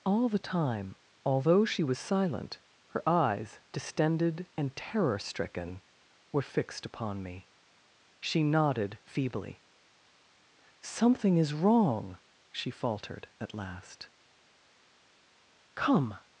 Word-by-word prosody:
All 220 Hz, +6 st, +3 dB
the 205 Hz, -3 st, +1 dB
time, 120 Hz, -, -2 dB, 0.3 s
although 160 Hz, +10 st, +5 dB
she 200 Hz, -5 st, 0 dB
was 130 Hz, -3 st, 0 dB
silent, 195 Hz, -3 st, -1 dB, 0.3 s
her -, -, -5 dB
eyes, 125 Hz, -11 st, +2 dB
distended 165 Hz, +2 st, 0 dB
and 140 Hz, -3 st, -2 dB
terror 165 Hz, -, 0 dB
stricken, 90 Hz, -2 st, -6 dB, 0.5 s
were -, -, +2 dB
fixed -, -, -4 dB
upon 100 Hz, -4 st, -6 dB
me. 90 Hz, 0 st, -12 dB, 0.7 s
She 165 Hz, -, +1 dB
nodded 140 Hz, -9 st, +2 dB
feebly. 120 Hz, -, -5 dB, 1.2 s
"Something 225 Hz, -6 st, +4 dB
is 160 Hz, -3 st, +3 dB
wrong!" 155 Hz, -, +4 dB, 0.3 s
she -, -, -4 dB
faltered -, -, -5 dB
at -, -, -9 dB
last. 95 Hz, -4 st, -11 dB, 1.7 s
"Come!" 110 Hz, -8 st, +3 dB
150 Hz, 100 wpm, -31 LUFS, -, 1.7 s, although